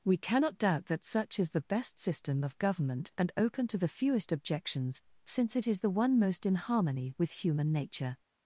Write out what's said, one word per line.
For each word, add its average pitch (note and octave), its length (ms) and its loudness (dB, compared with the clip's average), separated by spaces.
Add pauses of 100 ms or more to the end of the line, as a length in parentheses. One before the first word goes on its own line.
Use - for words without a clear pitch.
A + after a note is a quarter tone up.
We F#3+ 140 4
cannot C4+ 400 0
doubt F#3 300 2
that D#3+ 160 -2
such - 360 0
is F3+ 120 2
the D#3+ 100 0
best - 380 -4
system C#3+ 440 -2
of C#3+ 140 -6
government C#3+ 640 -2
and F3+ 180 0
open A#3 300 0
to G#3+ 100 -4
the F3 100 0
fewest C4 440 -2
objections, C#3+ 720 -4 (220)
since - 300 0
it A#3+ 120 0
is G#3 140 0
the G#3 100 2
one A#3+ 260 2
most G3 260 2
in F#3+ 120 4
harmony D3 640 0
with E3+ 100 2
human D3+ 420 0
nature. C3+ 460 -2 (280)